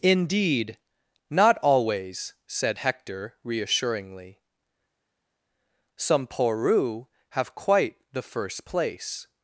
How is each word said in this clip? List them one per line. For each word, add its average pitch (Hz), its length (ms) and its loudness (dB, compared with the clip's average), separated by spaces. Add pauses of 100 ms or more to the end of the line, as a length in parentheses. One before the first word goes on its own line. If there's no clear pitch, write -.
"Indeed 175 760 2 (500)
not 208 300 4
always," 110 720 2 (140)
said - 320 -2
Hector, 104 640 -6
reassuringly. 98 960 -4 (1600)
"Some 139 320 0
poru 120 800 0 (220)
have - 260 -6
quite 196 420 0 (160)
the 131 80 -4
first - 460 -8
place." - 600 -6 (180)